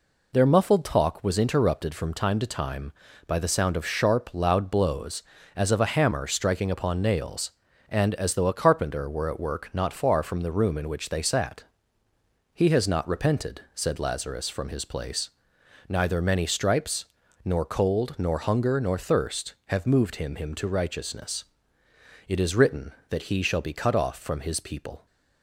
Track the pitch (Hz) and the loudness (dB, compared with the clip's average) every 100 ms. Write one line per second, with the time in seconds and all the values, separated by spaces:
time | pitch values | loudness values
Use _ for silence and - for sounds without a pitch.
0 | _ _ _ 127 135 170 - 202 - - | _ _ _ 4 6 6 6 2 4 2
1 | 80 - 101 92 117 147 104 76 80 - | 2 0 0 2 2 4 2 2 -4 -4
2 | 82 82 101 107 117 - 69 67 69 - | -6 -2 0 0 -2 -4 -6 -6 -10 -14
3 | - - - 82 85 - 92 87 - - | -20 -20 -4 -2 0 2 2 0 -4 2
4 | 107 117 - 90 87 92 95 101 90 69 | 2 2 0 0 2 2 2 2 2 0
5 | - - _ - - - 98 107 110 156 | -6 -12 _ -20 -16 -2 0 2 2 4
6 | 143 69 67 - 95 92 95 92 92 87 | 2 0 -4 0 0 0 -2 -2 -2 0
7 | 104 87 - - - _ _ _ _ 107 | 0 0 -2 -8 -10 _ _ _ _ 2
8 | 101 - 95 - 90 - - - 78 73 | 2 2 -2 2 0 4 4 4 0 -4
9 | 71 76 80 71 80 78 - 92 92 - | -6 -4 -4 -4 -6 -6 -6 -2 -2 0
10 | 139 85 - 87 87 85 110 76 76 73 | 2 2 0 -4 -2 0 0 0 -6 -8
11 | - 82 - 135 73 - - _ _ _ | -4 -4 0 -2 -2 -8 -20 _ _ _
12 | _ _ _ _ _ - 120 151 98 82 | _ _ _ _ _ 0 4 4 2 0
13 | 78 85 156 143 - - - - 82 71 | 0 0 2 0 -4 -12 -16 -4 -4 -2
14 | 69 62 67 62 - - 71 71 - 67 | -4 -4 -6 -8 -8 -6 -8 -8 -8 -8
15 | 58 - - _ _ _ _ - - 92 | -6 -8 -8 _ _ _ _ -20 -4 0
16 | 90 87 90 92 82 - 98 131 - - | 2 2 2 2 0 0 2 2 0 -8
17 | - _ _ _ 90 87 - - 95 101 | -8 _ _ _ -2 0 0 2 2 2
18 | 123 - 87 80 - 110 120 135 107 90 | -2 -2 -2 0 0 0 0 0 0 -2
19 | - 139 - - - - - 95 123 135 | 0 0 0 -8 -12 -18 -4 -2 2 2
20 | 107 - 76 - 78 78 98 95 87 - | 2 -2 -6 -6 -8 -6 -2 -2 -2 -4
21 | - - - - - _ _ _ _ _ | -8 -10 -10 -10 -12 _ _ _ _ _
22 | - - - 92 90 98 135 73 65 - | -20 -20 -4 0 2 6 4 4 -10 -16
23 | _ 87 - 95 92 90 80 - 117 113 | _ -8 -2 -2 0 -2 -4 -2 0 0
24 | 65 - - 76 76 80 - 71 - - | -2 -4 -6 -6 -4 -6 -6 -12 -10 -16
25 | _ _ _ _ | _ _ _ _